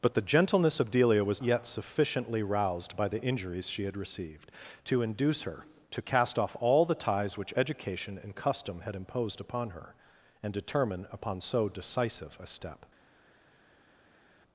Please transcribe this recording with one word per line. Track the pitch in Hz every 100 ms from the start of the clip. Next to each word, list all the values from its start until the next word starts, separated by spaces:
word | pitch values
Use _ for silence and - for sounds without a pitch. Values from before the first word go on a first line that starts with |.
But | 123
the | -
gentleness | 101 151 190 196 165 -
of | 117
Delia | 123 120 107
was | 101 101
yet | 120 120 -
sufficiently | - - - 143 127 110 113
roused | 101 101 101 87 87
by | - 104
the | 107
injuries | 127 127 92 87 -
she | -
had | 98 98
received, | 95 - 82 78 - - - -
to | - 127
induce | 113 104 143 151
her, | - 80 - - _
to | -
cast | - 127 120 -
off | 104 -
all | 120 143
the | 170
ties | 156 - 101 104 -
which | 95 -
education | 131 147 - 90 - 98
and | 104
custom | - 143 - - 87
had | 87
imposed | 98 92 127 113 -
upon | - 120 117
her, | 80 - - _ _ _ _
and | 104
determine | 101 - 147 120 90 95
upon | 101 113 92
so | - 123 104
decisive | 92 - - 117 - 76 -
a | 90
step. | - 87 - - _ _ _ _ _ _ _ _ _ _ _ _ _ _ _ _